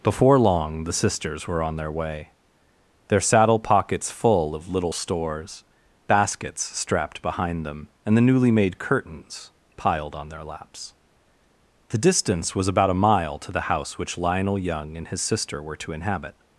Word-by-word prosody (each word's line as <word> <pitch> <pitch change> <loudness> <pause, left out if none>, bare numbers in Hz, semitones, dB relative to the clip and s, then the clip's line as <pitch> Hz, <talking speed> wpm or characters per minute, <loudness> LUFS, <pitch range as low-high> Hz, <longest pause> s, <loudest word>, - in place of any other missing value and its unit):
Before 135 +1 +6
long 80 -7 +1
the 85 - -5
sisters 80 -2 -2
were 85 -2 -2
on 80 -1 -3
their 75 -1 -6
way, 80 -1 -7 0.8
their - - +4
saddle 110 -1 +6
pockets 110 - +1
full 75 0 +1
of 80 +2 -12
little 90 -2 -2
stores, 80 -1 -6 0.4
baskets 100 -1 +1
strapped - - -3
behind 85 -3 -4
them, 75 0 -11 0.2
and 105 - +3
the 115 - +6
newly 125 0 +5
made 105 -5 +2
curtains - - -5 0.2
piled 75 -1 -2
on 75 +1 -11
their 80 +1 -13
laps. 80 0 -14 1.0
The - - -2
distance 180 - +2
was 95 0 0
about 95 0 +3
a 90 +1 -1
mile 85 -9 +3
to - - -13
the - - -3
house - - -3
which - - -6
Lionel 95 +3 -1
Young 80 -4 -6
and 80 -1 -12
his - - -5
sister 75 - -2
were 75 0 -11
to - - -9
inhabit. 80 0 -6
85 Hz, 165 wpm, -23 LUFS, 80-100 Hz, 1.0 s, Before